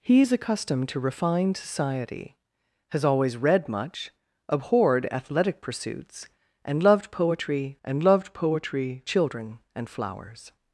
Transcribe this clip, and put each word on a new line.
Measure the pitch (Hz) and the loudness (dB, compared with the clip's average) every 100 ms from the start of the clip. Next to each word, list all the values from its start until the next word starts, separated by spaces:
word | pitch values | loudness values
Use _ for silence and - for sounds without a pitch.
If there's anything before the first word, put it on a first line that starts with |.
He | - 254 | 6 6
is | 262 | 6
accustomed | 247 - 214 - 131 131 | 2 0 -4 -2 -2 -2
to | 143 | -2
refined | 131 - 170 175 190 185 | -4 0 0 2 0 -2
society, | - - 139 131 120 - - _ _ _ _ _ _ | -6 -4 -2 -2 -6 -10 -12 _ _ _ _ _ _
has | 151 | 0
always | 143 135 131 | 2 4 2
read | 117 139 185 151 | 2 2 2 2
much, | 104 139 - - _ _ _ - | -4 -4 -10 -16 _ _ _ -4
abhorred | 143 - 240 180 127 127 | -4 2 4 4 2 0
athletic | 131 - 151 185 - | -6 -4 0 0 -2
pursuits, | - - - - - - - _ _ _ | -10 -8 -8 -10 -12 -20 -20 _ _ _
and | - 147 | -6 2
loved | 190 208 - | 6 4 2
poetry | - 170 165 - 143 139 135 | -2 0 0 -2 -4 -4 -10
and | - 139 | -6 2
loved | 180 196 190 | 4 4 0
poetry, | - 160 156 - 139 131 127 - | -4 -2 -2 -4 -4 -4 -8 -2
children, | 196 151 117 110 113 _ | 0 0 -4 -12 -14 _
and | 117 117 | -10 -10
flowers. | - 101 95 104 113 - _ _ | -6 -8 -8 -14 -18 -20 _ _